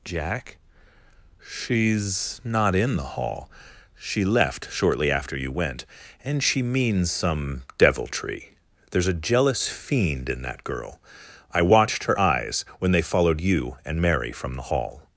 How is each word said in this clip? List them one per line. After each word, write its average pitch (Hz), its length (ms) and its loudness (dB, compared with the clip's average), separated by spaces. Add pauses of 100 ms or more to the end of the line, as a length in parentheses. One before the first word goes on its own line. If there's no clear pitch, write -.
"Jack? 87 540 -6 (800)
She's 110 1040 -2
not 110 320 2
in 110 200 2
the 69 200 -4
hall. 58 360 -6 (460)
She - 280 -2
left 95 460 0
shortly 73 400 2
after 69 260 -4
you 67 140 -6
went, 69 340 -4 (380)
and 143 200 -2
she - 200 0
means 120 480 0
some 71 520 -2 (140)
deviltry. - 800 2 (320)
There's 90 180 2
a 92 60 0
jealous 120 540 0
fiend 76 600 -2
in 62 140 -4
that 62 220 -8
girl. 60 360 -8 (520)
I 87 100 2
watched 110 440 6
her 110 140 2
eyes 65 460 0 (160)
when 92 120 2
they 87 100 4
followed 82 400 2
you 76 420 0
and 80 180 -4
Mary 69 300 0
from 64 240 -8
the 64 160 -8
hall." 58 320 -4 (140)